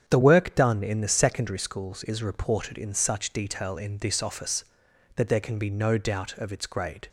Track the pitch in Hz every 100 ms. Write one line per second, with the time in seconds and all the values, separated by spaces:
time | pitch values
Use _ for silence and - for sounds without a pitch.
0 | _ 131 131 175 180 - 127 107 101 107
1 | 104 - 135 - 107 95 - 98 95 95
2 | - 110 107 - - 104 - - 107 101
3 | - 107 - 113 101 - 95 87 101 101
4 | 107 - 101 - - - - _ _ _
5 | _ - 113 113 - 107 107 101 110 113
6 | 107 98 92 - 107 101 - - 87 80
7 | -